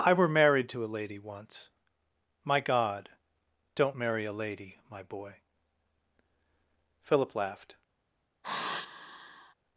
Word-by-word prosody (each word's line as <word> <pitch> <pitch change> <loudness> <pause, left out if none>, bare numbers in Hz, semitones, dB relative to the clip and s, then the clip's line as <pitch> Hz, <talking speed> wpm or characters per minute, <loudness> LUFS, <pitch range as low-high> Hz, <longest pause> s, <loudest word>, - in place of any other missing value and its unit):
I 180 - +8
were 180 -1 +6
married 150 -5 +6
to 120 -2 -5
a 110 - -5
lady 105 -2 -7
once. 105 +1 -11 0.7
My 140 0 +3
God! 115 -8 0 0.7
Don't 140 -2 +2
marry 115 -3 -2
a 105 - -5
lady, 100 -2 -8
my 100 -2 -13
boy." 100 +1 -14 1.6
Philip - - +1
laughed. - - -6
110 Hz, 105 wpm, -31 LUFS, 100-135 Hz, 1.6 s, I